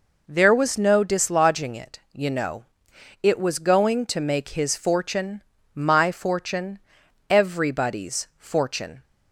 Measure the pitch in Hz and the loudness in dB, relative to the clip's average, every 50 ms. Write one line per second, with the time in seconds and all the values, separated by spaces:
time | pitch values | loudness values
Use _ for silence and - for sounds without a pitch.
0 | _ _ _ _ _ - 147 165 185 202 220 247 269 247 - 214 202 202 208 208 | _ _ _ _ _ -6 2 4 6 6 6 6 2 -2 -2 0 2 4 4 4
1 | 208 185 196 185 - - 175 165 160 165 160 156 151 123 117 117 127 - - - | 4 0 -2 -2 -2 0 2 4 4 4 2 0 -8 -10 -10 -12 -16 -18 -20 -20
2 | _ _ _ - 143 143 135 127 113 87 78 113 117 _ _ _ _ _ _ - | _ _ _ -6 -4 -4 -2 -2 -4 -4 -6 -10 -14 _ _ _ _ _ _ -20
3 | - - - _ - 202 - - 185 180 156 160 160 175 180 190 208 220 226 240 | -20 -20 -12 _ 0 0 2 2 -2 -4 -4 -2 2 4 4 4 4 2 0 -2
4 | 240 - - 170 151 147 143 143 139 - - 165 147 139 - - - 175 170 175 | -4 -4 -4 -4 -2 -2 -2 -2 -4 -6 -4 -4 -2 -2 -4 -4 -2 -2 -2 -2
5 | 175 - - 196 190 196 202 208 _ _ _ _ _ _ _ 147 147 156 156 156 | -2 -4 -6 -6 -6 -6 -10 -14 _ _ _ _ _ _ _ -4 0 2 4 4
6 | 165 180 175 - - 185 180 175 _ - - 180 180 190 196 202 _ _ _ _ | 4 2 -2 -4 -4 -4 -4 -4 _ -6 -6 -6 -6 -8 -12 -16 _ _ _ _
7 | _ _ _ _ _ _ 190 208 202 185 175 170 160 147 135 139 131 120 107 107 | _ _ _ _ _ _ 4 4 4 2 -2 -2 -2 -2 0 -2 -2 -2 -4 -8
8 | 95 85 - - - _ _ _ _ - - 160 139 123 - - - 85 117 127 | -10 -8 -8 -10 -10 _ _ _ _ -4 -2 -2 -2 -2 -4 -10 -10 -12 -14 -20
9 | _ _ _ _ _ _ | _ _ _ _ _ _